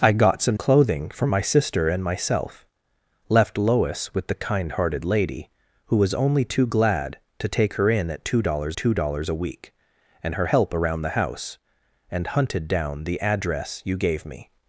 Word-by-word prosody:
I 110 - +8
got 110 0 +4
some 110 -4 +2
clothing 110 - +4
for - - -2
my 100 0 +2
sister 95 - +2
and 90 +3 -1
myself, 90 +1 -3 0.6
left 110 -2 +5
Lois 110 +4 +1
with - - -3
the - - -2
kind 95 -6 -3
hearted - - -2
lady - - -1 0.4
who 115 - +2
was 100 -2 +3
only 140 0 +2
too 125 +4 +1
glad 110 -4 +1 0.2
to - - -3
take 105 -2 +1
her 100 +1 +3
in 100 -7 +1
at 75 - -8
two 120 -2 +1
dollars 75 -2 -3
two 115 +5 +1
dollars 75 -4 -2
a 80 - -1
week, 85 +2 -8 0.5
and - - -3
her - - 0
help - - +3
around 80 -1 -1
the 80 - -2
house, - - -3 0.5
and 90 -1 -3
hunted 105 - -1
down 80 -4 -3
the 90 0 -3
address 100 -7 -2
you 95 0 -3
gave 85 -5 -1
me. - - -15
95 Hz, 190 wpm, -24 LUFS, 80-110 Hz, 0.6 s, I